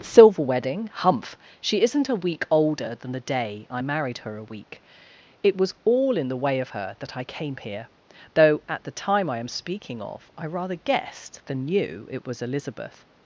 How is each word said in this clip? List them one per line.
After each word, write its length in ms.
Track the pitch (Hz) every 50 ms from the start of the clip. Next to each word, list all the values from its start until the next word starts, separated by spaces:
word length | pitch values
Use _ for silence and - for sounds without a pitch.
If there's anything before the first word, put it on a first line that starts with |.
| 190
Silver 380 | - - 240 226 220 196 -
wedding, 480 | 147 123 127 127 123 131 143 196 226 208 -
humph! 440 | - - 185 - 113 - - - _ - - - _
She 240 | - - 220 190 196
isn't 260 | 240 - 294 277 -
a 60 | 254
week 280 | 190 170 180 165 - - -
older 460 | 160 156 156 156 151 - 147 110 - -
than 120 | - 127
the 80 | 127 131
day 480 | 127 - 139 127 120 110 104 104 107 _
I 140 | 127 123
married 380 | 131 143 147 156 151 - - -
her 180 | - 117 107
a 80 | 107 107
week. 360 | 107 113 104 - _ - - _ _ - - - - - - _ _ _ _
It 160 | - 202 190 185
was 160 | 190 190 - _ _
all 320 | 214 240 254 269 269 247
in 120 | 180 135 127
the 80 | 131
way 240 | 127 135 143 135 131
of 100 | 127 -
her 280 | - 107 98 95 113 _
that 180 | - - -
I 80 | 131 127
came 320 | - - - 165 147 135
here; 320 | 120 - 117 101 104 117 - _ _ _ _ - - - - _
though 260 | 160 156 156 151 151 _ -
at 160 | 160 - _
the 60 | 143
time 400 | - - - - 196 202 190 156
I 80 | 123 117
am 100 | 117 120
speaking 540 | - - - 175 185 208 - - 123 113
of 260 | 101 104 - - - - _
I 80 | - 165
rather 300 | 151 165 175 180 185 185
guessed 640 | 165 _ - 269 - - - - - - - - - _
than 180 | - 139 131 131
knew 420 | 147 185 202 156 - - 98 - -
it 160 | 131 123 -
was 160 | 131 120 -
Elizabeth. 640 | 120 123 127 143 - 139 117 - 113 - - - - _ _ _ _